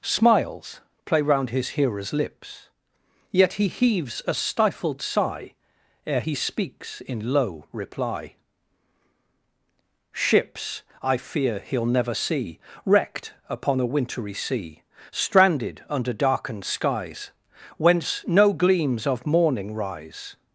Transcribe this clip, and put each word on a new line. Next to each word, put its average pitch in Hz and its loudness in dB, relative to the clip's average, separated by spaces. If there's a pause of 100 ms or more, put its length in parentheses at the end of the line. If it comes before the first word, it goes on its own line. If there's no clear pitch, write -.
Smiles 135 0 (240)
play 156 2
'round 139 2
his 123 -2
hearer's 110 0
lips, - -6 (600)
Yet 180 4
he 208 2
heaves 180 0
a 170 -2
stifled 160 -2
sigh, 123 -2 (540)
Ere 135 0
he 143 -2
speaks - -6
in 117 -4
low 101 0
reply:" 101 -6 (1800)
Ships - -2 (200)
I 131 0
fear 123 -2
he'll 120 -4
never 120 0
see, 123 -6 (240)
Wrecked - 0 (160)
upon 131 0
a 123 2
wintry 123 -2
sea; 98 -6 (280)
Stranded 151 2
under 123 0
darkened 117 -2
skies, 107 -4 (480)
Whence 170 2
no 208 6
gleams 151 2
of 131 -2
Morning 143 2
rise 95 -8 (180)